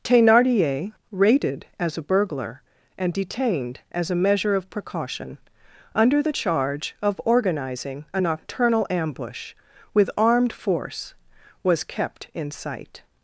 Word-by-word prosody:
Thénardier, 225 - +5 0.2
rated 195 - +3
as 170 -3 -1
a 165 - -4
burglar, 145 - -1 0.3
and 180 -2 -1
detained 185 - -2
as 175 -1 -3
a 180 -1 0
measure 200 +1 +3
of 190 -1 -3
precaution 210 - -7 0.6
under 260 +7 +4
the 310 0 0
charge 145 - -1
of 205 -1 0
organizing 145 - 0
a 190 - 0
nocturnal 220 +7 +1
ambush, 145 -9 -4 0.4
with 205 -2 +4
armed 235 +2 +4
force, 185 -9 -4 0.5
was 175 -3 +2
kept - - -5
in 150 -3 -5
sight. 145 - -10
185 Hz, 120 wpm, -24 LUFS, 150-220 Hz, 0.6 s, Thénardier